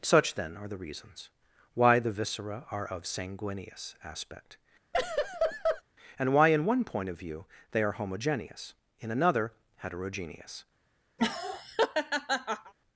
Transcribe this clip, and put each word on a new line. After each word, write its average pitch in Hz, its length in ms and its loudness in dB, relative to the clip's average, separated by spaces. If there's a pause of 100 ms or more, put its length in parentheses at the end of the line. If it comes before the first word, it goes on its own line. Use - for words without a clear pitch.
Such - 300 6
then 85 240 -4
are 104 100 -8
the 101 140 -6
reasons - 480 -12 (460)
why 120 240 8
the 117 100 0
viscera 104 640 -4
are 101 160 -4
of 87 180 -6
sanguineous 98 880 -6 (100)
aspect; - 540 -12 (1600)
and 131 140 2
why 151 160 8
in 156 160 4
one 240 180 2
point 95 280 -2
of 85 80 -8
view 80 260 -8 (280)
they 110 100 4
are 104 100 2
homogeneous, 107 800 -4 (280)
in 113 100 -8
another 123 420 2 (240)
heterogeneous. 92 880 -8 (2250)